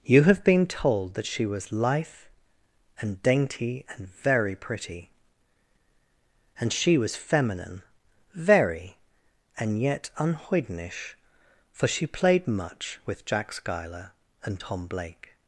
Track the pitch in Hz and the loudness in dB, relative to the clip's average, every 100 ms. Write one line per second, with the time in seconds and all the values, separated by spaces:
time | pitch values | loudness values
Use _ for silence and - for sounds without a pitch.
0 | - 127 156 196 - 185 180 - 147 107 | 8 8 8 6 6 4 2 0 0 0
1 | 92 95 110 - 110 101 - 107 120 147 | -2 -8 -8 -4 -2 -4 -6 -2 0 0
2 | 160 - - _ _ _ _ _ _ - | -4 -16 -20 _ _ _ _ _ _ -8
3 | 107 95 127 135 139 - 120 127 - - | -8 0 2 2 0 -4 -6 -6 -12 -16
4 | 92 - 139 131 101 95 - 110 - 87 | -16 -4 0 2 0 -6 -8 -8 -8 -14
5 | - _ _ _ _ _ _ _ _ _ | -16 _ _ _ _ _ _ _ _ _
6 | _ _ _ _ _ - 113 - 175 160 | _ _ _ _ _ -4 -4 0 4 4
7 | 107 - - 156 123 90 87 92 _ _ | 2 -6 0 2 2 -4 -10 -16 _ _
8 | _ _ _ 180 170 202 101 80 90 _ | _ _ _ -6 6 6 6 -2 -10 _
9 | _ _ _ _ _ - 110 107 135 139 | _ _ _ _ _ -6 -4 0 -2 -2
10 | - - 156 160 - 180 117 85 87 - | -8 -4 -4 -4 -2 -4 -4 -10 -10 -12
11 | - - _ _ _ _ _ - - - | -14 -18 _ _ _ _ _ -4 -4 -2
12 | 160 - 185 185 151 101 85 - - - | -6 0 2 4 2 -4 -4 -10 -14 -12
13 | - 98 - 107 104 - - 85 85 87 | -10 -10 -4 -4 -4 -10 -8 -8 -8 -14
14 | 92 _ _ _ - 98 - 95 90 92 | -16 _ _ _ -8 -8 -6 -8 -6 -8
15 | 85 - - _ | -10 -14 -20 _